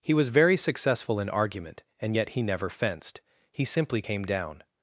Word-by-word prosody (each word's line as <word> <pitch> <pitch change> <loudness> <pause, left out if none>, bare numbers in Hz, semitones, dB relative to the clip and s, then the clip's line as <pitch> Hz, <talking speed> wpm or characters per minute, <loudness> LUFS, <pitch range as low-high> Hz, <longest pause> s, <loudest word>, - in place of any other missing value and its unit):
He 155 - +2
was 150 -4 +3
very 165 +9 +6
successful 120 - +2
in 100 0 -3
argument, 100 -5 -4 0.2
and 110 +1 -3
yet 110 -1 0
he 125 - -3
never 95 -3 -3
fenced. - - -4 0.3
He 140 - -3
simply 135 -7 +1
came 105 -1 -5
down. 95 -6 -5
110 Hz, 185 wpm, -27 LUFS, 100-135 Hz, 0.3 s, very